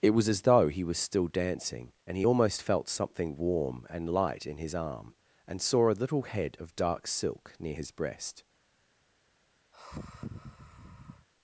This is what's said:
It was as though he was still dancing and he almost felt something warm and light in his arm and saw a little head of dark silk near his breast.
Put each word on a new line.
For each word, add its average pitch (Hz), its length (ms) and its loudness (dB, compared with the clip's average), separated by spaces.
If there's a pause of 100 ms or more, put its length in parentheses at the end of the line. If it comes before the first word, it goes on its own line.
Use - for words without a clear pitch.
It 104 100 6
was 110 160 4
as 110 140 2
though 120 260 8
he 87 160 -2
was 85 140 -2
still 90 300 0
dancing 78 640 -4 (140)
and 87 100 -4
he 95 100 4
almost 120 380 4
felt 95 260 0
something - 480 -4
warm 73 520 0
and 82 200 -6
light 87 380 0
in 73 100 -8
his 80 180 -6
arm 64 400 -6 (320)
and 92 140 -8
saw 117 300 6
a - 20 2
little 127 300 0
head - 380 -4
of 80 160 -14
dark 87 300 0
silk - 520 -4
near 78 160 -6
his 76 180 -8
breast. - 520 -8 (3000)